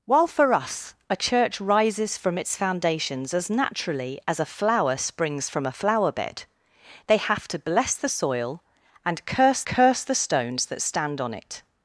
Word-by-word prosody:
While 290 +7 +6
for 295 -5 +3
us - - -2 0.2
a - - +3
church 245 -3 +1
rises 215 +1 +2
from 180 -1 -2
its - - -2
foundations 165 -7 -1
as 180 +3 -1
naturally 145 - -2
as 165 -1 -1
a 155 - -1
flower 210 - +1
springs 145 -2 -2
from 150 -3 -4
a 130 - -2
flower 210 +9 +1
bed, - - -7 0.6
they 215 - +6
have 210 0 -1
to 175 - -5
bless 170 +11 +1
the 285 - -3
soil 130 - -2 0.4
and 175 -2 -3
curse 260 0 +4
curse 255 0 +4
the 265 - -2
stones 125 - +1
that - - -7
stand 145 -2 -2
on 120 -3 -4
it. - - -12
180 Hz, 170 wpm, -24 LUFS, 145-225 Hz, 0.6 s, While